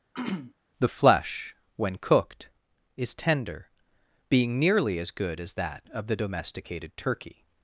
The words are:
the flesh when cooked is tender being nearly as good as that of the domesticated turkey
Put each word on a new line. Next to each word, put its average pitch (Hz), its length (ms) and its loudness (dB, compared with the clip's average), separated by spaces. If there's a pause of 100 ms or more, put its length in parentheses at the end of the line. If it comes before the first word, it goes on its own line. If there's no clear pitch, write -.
(800)
the 127 80 2
flesh - 640 4 (220)
when 95 220 -2
cooked - 500 2 (480)
is 123 180 -2
tender 123 540 -2 (600)
being 123 300 4
nearly 147 400 2
as - 140 -6
good 85 260 -4
as 87 140 -4
that 78 400 -6
of 107 160 -6
the 110 80 0
domesticated 90 800 -6
turkey - 500 -6 (160)